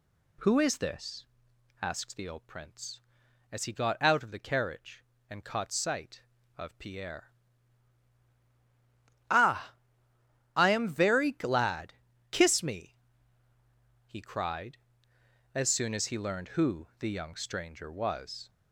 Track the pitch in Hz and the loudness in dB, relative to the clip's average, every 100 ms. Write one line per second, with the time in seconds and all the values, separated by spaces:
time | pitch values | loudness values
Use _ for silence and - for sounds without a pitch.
0 | _ _ _ - 196 254 302 - 87 - | _ _ _ 0 4 4 4 0 -4 -6
1 | - - - _ _ _ _ _ 95 85 | -12 -14 -20 _ _ _ _ _ -6 -6
2 | - - 92 80 _ 90 73 - - - | -10 -10 -10 -12 _ -16 -16 -14 -14 -16
3 | _ _ _ _ _ 110 - 113 117 - | _ _ _ _ _ -8 -8 -2 -2 2
4 | 151 156 110 101 - 139 101 76 - - | 4 4 0 -14 -4 -2 -2 -6 -16 -20
5 | _ _ _ 101 - 110 98 - 165 123 | _ _ _ -14 -6 -6 -4 -4 -4 -6
6 | - - _ _ _ - - _ 110 95 | -8 -20 _ _ _ -12 -12 _ -12 -8
7 | 95 78 - _ _ _ _ _ _ _ | -8 -10 -14 _ _ _ _ _ _ _
8 | _ _ _ _ _ _ _ _ _ _ | _ _ _ _ _ _ _ _ _ _
9 | _ _ _ 226 220 120 - _ _ _ | _ _ _ 6 6 4 -8 _ _ _
10 | _ _ _ _ _ - 185 220 226 147 | _ _ _ _ _ 4 6 6 0 4
11 | 185 240 294 - 123 127 113 85 85 _ | 6 6 2 -2 2 2 2 -2 -10 _
12 | _ _ _ - 349 - 156 92 - _ | _ _ _ 4 6 6 -2 -6 -12 _
13 | _ _ _ _ _ _ _ _ _ _ | _ _ _ _ _ _ _ _ _ _
14 | _ 107 - 107 87 82 104 - _ _ | _ -14 -8 -4 -4 -4 -10 -16 _ _
15 | _ _ _ _ _ 135 135 - 117 107 | _ _ _ _ _ -2 0 2 0 0
16 | - 113 101 92 90 - 156 85 - _ | -2 -2 -2 -4 -4 2 2 0 -10 _
17 | 110 98 80 82 - 98 82 80 78 87 | -4 -4 -6 -10 -6 -6 -8 -12 -12 -4
18 | 110 71 65 - - _ _ | -4 -4 -8 -14 -14 _ _